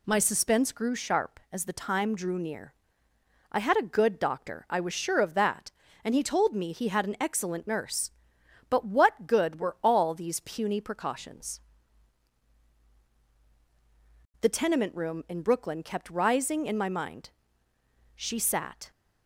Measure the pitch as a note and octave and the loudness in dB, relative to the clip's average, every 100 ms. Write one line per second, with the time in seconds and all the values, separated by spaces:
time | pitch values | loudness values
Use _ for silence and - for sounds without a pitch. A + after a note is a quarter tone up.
0 | - G#3+ - G#3 - A3+ C4 - A#3 A#3+ | 2 2 2 0 2 2 2 -2 -4 -4
1 | - E3+ - - _ F#3 F3 F3+ - F#3+ | 0 -2 -2 -12 _ -8 -8 -8 -2 0
2 | G#3+ G#3 F3+ F3+ D#3+ C#3 F#2 _ _ _ | 0 -2 -2 -4 -4 -8 -14 _ _ _
3 | _ _ _ _ _ - A#3 G#4 A3 - | _ _ _ _ _ -2 2 2 2 2
4 | A3 F3+ D#3+ B2+ - D#2+ - F3+ F3 - | 2 2 -2 -2 -8 -12 -4 -4 -2 -4
5 | - F#4 F#3+ E3+ F#3+ - - _ _ - | 0 2 2 2 2 0 -14 _ _ -6
6 | A3+ B3+ - E4 G#4+ G#3+ E3+ E3 A#3 G3+ | 0 0 2 2 4 2 -4 -2 0 0
7 | G3 - D#4 - F3+ E3 - A3 - - | 0 -2 -2 -2 -2 -4 -2 -4 -2 -6
8 | - _ _ _ _ - _ B3+ G#3 A3 | -6 _ _ _ _ -20 _ 0 2 6
9 | F#4+ - E3 A3+ D#3+ D#3 F3+ - A3+ A#3 | 6 4 2 2 2 -2 -6 2 4 4
10 | D#3+ E3 E3+ D#3+ - - G#3+ G#3 G#3 G#3 | 2 -2 -6 -6 -8 -4 -2 -2 -4 -6
11 | D3+ B2+ - - - - _ _ _ _ | -6 -6 -12 -14 -12 -12 _ _ _ _
12 | _ _ _ _ _ _ _ _ _ _ | _ _ _ _ _ _ _ _ _ _
13 | _ _ _ _ _ _ _ _ _ _ | _ _ _ _ _ _ _ _ _ _
14 | _ - _ _ A3 - E4 D#4 G3+ F3 | _ -20 _ _ 0 2 2 2 0 -2
15 | D#3+ E3 - F3 E3 B3 - D#3 - F#3 | -4 -6 -8 -4 2 2 0 -8 -6 -8
16 | - E3+ G3 B3+ B3+ D#4 D4 G#3+ F#3+ F#3 | -6 0 2 2 0 -4 -2 -2 -2 -2
17 | D3+ F2+ - _ _ _ _ _ _ _ | -6 -10 -20 _ _ _ _ _ _ _
18 | _ - - A3+ - F3+ D#3 - - _ | _ -10 -6 -2 0 0 -4 -14 -20 _
19 | _ _ | _ _